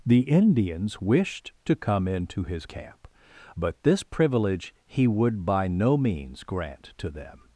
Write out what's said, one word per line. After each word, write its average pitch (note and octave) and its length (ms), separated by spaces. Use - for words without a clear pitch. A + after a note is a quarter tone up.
The A#2+ 160
Indians A#2+ 760
wished B2 520
to D#3 100
come G2+ 320
into F#2 360
his E2 220
camp, - 440
but E2+ 260
this F3 220
privilege A2 720
he B2+ 220
would A2 360
by F#2+ 240
no G#2 300
means D2+ 460
grant E2 560
to F2+ 100
them. - 320